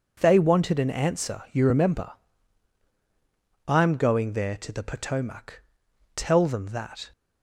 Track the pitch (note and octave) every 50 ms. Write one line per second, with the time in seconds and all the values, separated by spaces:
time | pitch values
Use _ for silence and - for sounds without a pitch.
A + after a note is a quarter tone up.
0 | _ _ _ - - E3 F3+ G3 E3 D#3+ E3+ F3+ E3+ - E3 C#3 C3 C3 B2+ B2+
1 | C3+ E3+ F3 - - - G2 - - - - C3 C3 C3 B2 C#3 E3+ F#3+ E3+ -
2 | - - - _ _ _ _ _ _ _ _ _ _ _ _ _ _ _ _ _
3 | _ _ _ _ _ _ _ _ _ _ _ _ _ - C#3 D#3+ E3+ E3+ D#3 C3
4 | - A#2+ A2+ A2+ A2 A2 G#2 A2 G2+ G2 G2+ - - - G#2 A2 G#2 - - -
5 | - - C#3 C3+ C3 A2 G2+ - _ - - - _ _ _ _ _ _ _ _
6 | _ _ _ - - - D#3+ E3+ F3 D3+ C3 G#2 G2 G2 A2+ A#2 A2 - - -
7 | - - _ _ _ _ _ _